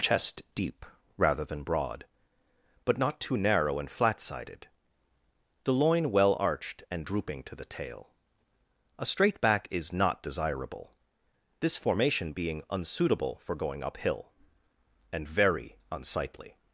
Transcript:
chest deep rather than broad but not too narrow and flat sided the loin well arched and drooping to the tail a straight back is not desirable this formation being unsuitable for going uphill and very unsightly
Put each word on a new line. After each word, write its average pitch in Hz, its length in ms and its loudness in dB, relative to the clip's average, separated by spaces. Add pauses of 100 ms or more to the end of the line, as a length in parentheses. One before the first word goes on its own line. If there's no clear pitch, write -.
chest - 400 2 (140)
deep 92 300 -4 (320)
rather 76 280 2
than 73 180 -6
broad 71 420 -2 (800)
but 123 140 2
not 135 220 -2
too - 180 -2
narrow 85 420 2
and 73 100 -6
flat 113 300 0
sided - 480 -10 (960)
the 135 100 2
loin 156 380 2
well 98 280 6
arched - 500 -4
and 82 160 -4
drooping 80 380 -4
to - 120 -14
the 67 100 -12
tail 60 440 -10 (880)
a - 80 -2
straight - 360 2
back 107 280 2
is 85 220 -4
not 90 320 2
desirable 69 680 -4 (680)
this 165 160 0
formation 101 560 2
being 80 380 -4
unsuitable 90 760 0
for 87 120 -4
going 71 280 -4
uphill - 480 -4 (800)
and 76 160 -6
very 80 500 2 (140)
unsightly - 640 -6 (180)